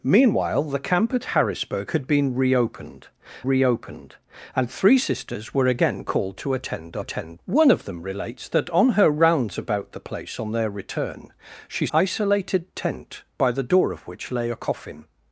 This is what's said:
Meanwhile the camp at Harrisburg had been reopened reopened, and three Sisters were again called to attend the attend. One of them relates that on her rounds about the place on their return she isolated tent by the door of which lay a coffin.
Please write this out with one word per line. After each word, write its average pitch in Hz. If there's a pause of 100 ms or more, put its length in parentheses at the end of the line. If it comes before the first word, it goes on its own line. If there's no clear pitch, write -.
Meanwhile 127
the 139
camp 185
at -
Harrisburg 104
had 143
been 139
reopened 120 (360)
reopened, 127 (380)
and 123
three 247
Sisters 120
were 131
again 120
called 98
to 135
attend 82
the 107
attend. 85
One 269
of 147
them 90
relates 95
that 151
on 208
her 180
rounds 151
about 104
the 101
place -
on 110
their 113
return 98 (400)
she -
isolated 196
tent - (140)
by 127
the 127
door 156
of -
which -
lay 120
a 113
coffin. 78 (260)